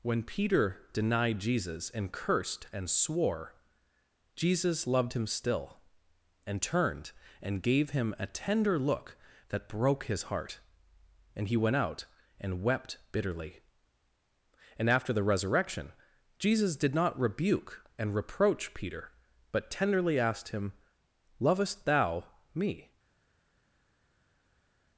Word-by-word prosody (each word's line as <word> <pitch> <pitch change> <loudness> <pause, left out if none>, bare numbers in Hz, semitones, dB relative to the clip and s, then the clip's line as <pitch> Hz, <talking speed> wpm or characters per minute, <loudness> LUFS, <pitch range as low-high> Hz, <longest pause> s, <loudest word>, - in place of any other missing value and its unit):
When 115 -1 0
Peter 190 - +1
denied 115 0 +2
Jesus 90 -7 -2
and 105 -5 -5
cursed - - -1
and 95 -3 -6
swore, 155 - +2 0.8
Jesus 170 -3 +2
loved 125 -1 +2
him 115 -4 -2
still, - - -2 0.7
and 100 0 -3
turned - - 0 0.3
and 100 -1 -4
gave 140 +6 +3
him 120 -7 0
a - - -3
tender 200 - +1
look 140 +2 -1 0.3
that 100 - -4
broke 130 +7 +1
his 105 -8 -2
heart, - - -6 0.8
and 105 0 -3
he 120 - +2
went 110 0 +3
out - - -1 0.3
and 95 -2 -5
wept 125 +5 0
bitterly. 90 -7 -4 1.2
And 115 +1 +2
after 125 +1 +4
the 105 -3 +1
resurrection 100 -2 +1 0.4
Jesus 205 -3 +3
did 140 -1 +1
not 170 -2 +2
rebuke 120 -6 0
and 105 -2 -2
reproach 195 - +1
Peter, - - -9 0.4
but - - -2
tenderly 185 -7 +2
asked 115 -3 0
him, 100 -2 -5 0.7
"Lovest 185 - +2
thou 90 - +3 0.3
Me?" - - -3
120 Hz, 120 wpm, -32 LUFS, 100-155 Hz, 1.2 s, after